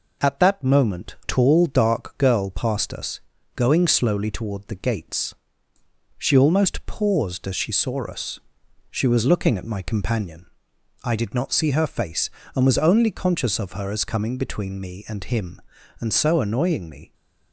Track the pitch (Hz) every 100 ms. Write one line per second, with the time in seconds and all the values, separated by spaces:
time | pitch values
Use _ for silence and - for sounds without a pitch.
0 | _ _ 139 - 180 196 131 139 117 87
1 | - - - - 127 160 170 135 113 117
2 | - _ 131 113 98 - 117 104 - -
3 | - - - _ _ - 123 165 175 -
4 | 117 104 107 - 110 101 - 98 127 98
5 | - - - - _ _ _ _ _ _
6 | _ - - 135 143 190 202 - - -
7 | 208 185 95 90 98 95 - - - 135
8 | - - - - _ _ _ - _ -
9 | 127 120 113 175 170 101 113 101 - 110
10 | - 113 92 82 - _ _ _ _ _
11 | 127 113 117 123 135 - 156 139 160 -
12 | 87 80 - - - - 131 131 160 220
13 | 226 - 180 175 117 - 101 - 98 107
14 | - 107 110 127 135 - 98 98 92 92
15 | - 104 - 120 90 98 - - - -
16 | 113 - 151 165 104 117 180 135 82 69
17 | 78 _ _ _ _